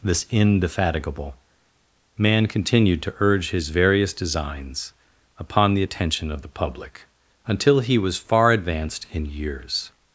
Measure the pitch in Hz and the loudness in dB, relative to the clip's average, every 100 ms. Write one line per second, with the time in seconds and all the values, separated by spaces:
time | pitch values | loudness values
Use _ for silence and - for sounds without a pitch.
0 | 101 85 - 110 104 98 87 - 90 78 | -2 -2 0 2 4 4 0 0 0 0
1 | 73 73 71 - _ _ _ _ _ _ | -6 -8 -12 -14 _ _ _ _ _ _
2 | _ - 107 110 107 110 87 120 104 85 | _ -2 2 2 0 -2 2 4 4 2
3 | - - 101 101 87 92 76 82 92 98 | -2 0 2 2 0 -4 -2 2 4 4
4 | 98 - 87 78 71 71 67 65 - _ | 0 -4 -4 -4 -6 -10 -10 -12 -12 _
5 | _ _ _ - 92 107 101 98 95 - | _ _ _ -16 -2 2 2 2 -2 -2
6 | 87 - 78 73 76 - 76 - 76 - | -4 -2 -6 -8 -12 -6 -6 -6 -16 -20
7 | - _ _ _ - 101 143 139 120 123 | -20 _ _ _ -6 2 4 4 4 2
8 | 95 87 - 113 117 113 85 80 78 - | 0 -4 0 4 4 4 0 -4 -4 -8
9 | - 82 73 73 73 67 - - - _ | -8 -6 -6 -6 -8 -8 -8 -10 -10 _
10 | _ | _